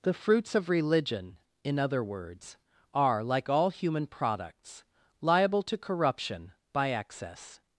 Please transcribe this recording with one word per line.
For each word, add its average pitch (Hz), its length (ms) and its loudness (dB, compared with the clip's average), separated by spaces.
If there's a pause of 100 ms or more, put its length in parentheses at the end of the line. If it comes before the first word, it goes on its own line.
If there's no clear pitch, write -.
The 185 120 2
fruits 220 400 2
of 190 120 2
religion, 151 680 0 (260)
in 143 140 0
other 139 260 0
words, 90 540 -10 (360)
are, 131 280 2
like 127 280 -2
all 156 180 4
human 156 380 -2
products, - 800 -6 (360)
liable 190 440 4
to - 120 -4
corruption 131 800 -4 (180)
by 139 200 0
excess. - 680 -10 (200)